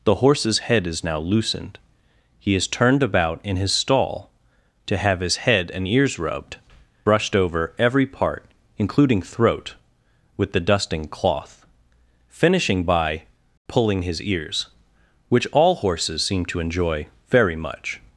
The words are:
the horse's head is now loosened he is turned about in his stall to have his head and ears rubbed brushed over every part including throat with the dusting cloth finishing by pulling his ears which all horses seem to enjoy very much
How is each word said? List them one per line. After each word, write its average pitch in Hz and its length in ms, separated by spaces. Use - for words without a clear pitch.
the 104 120
horse's 120 440
head 107 280
is 82 160
now 80 160
loosened 95 580
he 98 160
is 90 100
turned 131 380
about 90 400
in 98 120
his 95 160
stall - 600
to 101 100
have 95 220
his 87 160
head 98 340
and 92 180
ears 127 300
rubbed 76 400
brushed 107 320
over 85 440
every 123 260
part - 480
including 113 460
throat 98 520
with 98 160
the 95 80
dusting 85 460
cloth - 580
finishing 160 540
by 80 400
pulling 104 360
his 87 180
ears 85 460
which 123 180
all 170 300
horses 82 460
seem 90 220
to - 140
enjoy 82 480
very 98 280
much - 420